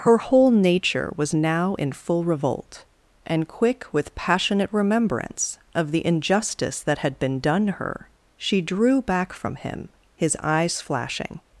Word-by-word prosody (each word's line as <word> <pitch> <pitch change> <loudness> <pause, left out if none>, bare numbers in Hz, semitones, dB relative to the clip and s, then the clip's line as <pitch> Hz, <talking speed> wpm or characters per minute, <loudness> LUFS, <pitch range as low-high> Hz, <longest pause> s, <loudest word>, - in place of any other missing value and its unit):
Her 230 -1 +7
whole 260 +3 +6
nature 180 - +3
was 150 0 -2
now 165 +4 +1
in 140 -6 -3
full 170 +5 -2
revolt, 170 -4 -3 0.4
and 160 0 -1
quick 240 +5 -1
with 150 -1 -2
passionate 195 +3 +1
remembrance 210 +1 0 0.2
of 165 -3 -1
the 165 0 0
injustice 180 +6 0
that 150 -1 0
had 140 -3 -3
been 135 -1 -1
done 155 +10 +2
her, 195 - -6 0.3
she 200 -2 0
drew 235 +10 +2
back 185 -3 -1
from - - -8
him, - - -10 0.3
his 160 -3 +1
eyes 160 +3 +1
flashing. - - -5
175 Hz, 150 wpm, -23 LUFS, 155-205 Hz, 0.4 s, Her